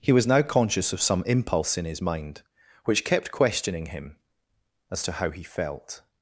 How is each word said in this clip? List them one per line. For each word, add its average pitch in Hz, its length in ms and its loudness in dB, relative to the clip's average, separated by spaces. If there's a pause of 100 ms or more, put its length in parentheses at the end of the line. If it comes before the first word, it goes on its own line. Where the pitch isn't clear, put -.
He - 100 2
was 123 160 6
now 135 140 6
conscious 113 500 2
of 92 100 -4
some 90 240 2
impulse 117 520 0
in 87 80 -4
his 80 160 -6
mind 80 440 -6 (420)
which 110 180 2
kept - 280 0
questioning 90 560 0
him 71 280 -12 (760)
as - 140 -6
to 87 100 -6
how 82 180 -2
he 85 120 -14
felt. - 600 -8 (180)